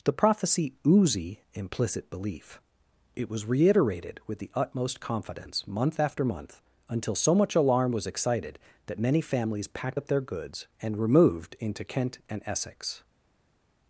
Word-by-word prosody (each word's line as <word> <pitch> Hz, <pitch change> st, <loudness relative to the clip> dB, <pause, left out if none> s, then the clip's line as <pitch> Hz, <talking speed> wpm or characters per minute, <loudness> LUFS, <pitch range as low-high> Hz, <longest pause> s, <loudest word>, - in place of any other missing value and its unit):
The -, -, +2 dB
prophecy 185 Hz, -9 st, +3 dB
oozy 130 Hz, -, +5 dB
implicit 100 Hz, -3 st, -4 dB
belief. 95 Hz, +3 st, -9 dB, 0.6 s
It 120 Hz, -2 st, -5 dB
was 110 Hz, -1 st, -5 dB
reiterated 130 Hz, -, +3 dB
with -, -, -8 dB
the -, -, -10 dB
utmost 130 Hz, 0 st, -2 dB
confidence 110 Hz, -5 st, -6 dB
month 125 Hz, +11 st, -1 dB
after 150 Hz, -2 st, +1 dB
month, 85 Hz, -, -6 dB, 0.3 s
until 115 Hz, -1 st, -3 dB
so 160 Hz, -, +4 dB
much 205 Hz, 0 st, +4 dB
alarm 130 Hz, -6 st, +4 dB
was 105 Hz, -5 st, -3 dB
excited 115 Hz, +4 st, -2 dB, 0.3 s
that -, -, -7 dB
many 130 Hz, +9 st, +2 dB
families 110 Hz, -8 st, -2 dB
packed 130 Hz, +2 st, -5 dB
up 145 Hz, -, -5 dB
their 140 Hz, -1 st, +2 dB
goods, 135 Hz, -, -9 dB, 0.2 s
and 110 Hz, -1 st, -4 dB
removed 115 Hz, -, +5 dB
into 105 Hz, -3 st, -5 dB
Kent 125 Hz, -2 st, -4 dB
and 105 Hz, -1 st, -7 dB
Essex. -, -, -5 dB
125 Hz, 145 wpm, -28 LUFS, 105-150 Hz, 0.6 s, oozy